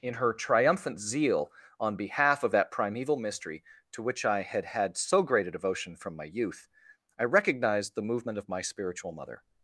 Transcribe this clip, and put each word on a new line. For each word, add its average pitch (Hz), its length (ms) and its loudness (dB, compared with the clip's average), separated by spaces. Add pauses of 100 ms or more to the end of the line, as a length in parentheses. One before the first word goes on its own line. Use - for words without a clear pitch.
In 123 140 -4
her 120 180 2
triumphant 127 640 2
zeal 107 520 0 (280)
on 107 160 0
behalf 139 480 2
of 110 100 2
that 98 200 4
Primeval 123 460 0
Mystery, 104 480 -8 (260)
to - 100 -10
which 123 220 -2
I 104 200 2
had 98 200 -2
had 98 320 -2
so - 260 2
great 110 260 4
a 87 40 -6
devotion 87 460 -4
from 85 180 -10
my 78 80 -10
youth, 90 460 -6 (480)
I 117 80 0
recognized 123 720 2
the 113 60 -2
movement 113 360 -4
of 98 100 -8
my 92 140 -4
Spiritual 90 500 -6
Mother. 67 320 -12 (200)